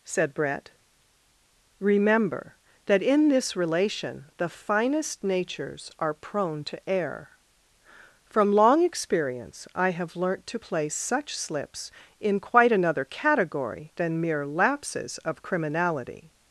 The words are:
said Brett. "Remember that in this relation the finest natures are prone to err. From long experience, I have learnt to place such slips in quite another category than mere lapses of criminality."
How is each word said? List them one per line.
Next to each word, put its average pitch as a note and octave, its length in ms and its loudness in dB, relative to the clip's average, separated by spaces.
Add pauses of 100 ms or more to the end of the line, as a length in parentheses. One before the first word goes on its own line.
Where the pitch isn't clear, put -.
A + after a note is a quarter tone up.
said D#3 300 0
Brett. C#3+ 380 -4 (1080)
"Remember G3+ 760 2 (280)
that G3 180 4
in D4 260 6
this C4 260 2
relation E3 720 -2 (120)
the E3+ 120 -2
finest B3+ 760 -2
natures F3+ 760 -4
are D#3 140 -2
prone D#3+ 500 -4
to - 260 -12
err. F3+ 420 -4 (960)
From G3+ 280 2
long A3+ 280 6
experience, C#3+ 920 -2
I F#3 160 0
have E3+ 240 -6
learnt F#3 320 -4
to - 120 -8
place D#3 380 -4
such - 440 -4
slips - 540 -8 (280)
in G3+ 220 0
quite A#3+ 320 6
another E3 320 2
category D3+ 920 -2
than E3 260 -2
mere D#3 240 -2
lapses G3 720 -2
of - 240 -8
criminality." D#3+ 920 -4 (180)